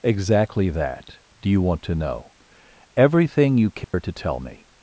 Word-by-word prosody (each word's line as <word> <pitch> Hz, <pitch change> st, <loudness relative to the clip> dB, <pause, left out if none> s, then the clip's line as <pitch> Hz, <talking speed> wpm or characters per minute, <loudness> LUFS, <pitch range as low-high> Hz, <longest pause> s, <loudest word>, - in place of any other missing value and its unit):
Exactly 105 Hz, -2 st, +1 dB
that 80 Hz, -2 st, -6 dB, 0.2 s
do -, -, -2 dB
you 100 Hz, -1 st, +3 dB
want 90 Hz, -3 st, -1 dB
to 85 Hz, -, -4 dB
know?" 80 Hz, -2 st, -6 dB, 0.6 s
"Everything 145 Hz, -1 st, +5 dB
you 110 Hz, -2 st, +4 dB
care -, -, -6 dB
to -, -, -8 dB
tell 65 Hz, -, -5 dB
me. 65 Hz, -1 st, -16 dB
100 Hz, 160 wpm, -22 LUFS, 85-125 Hz, 0.6 s, Everything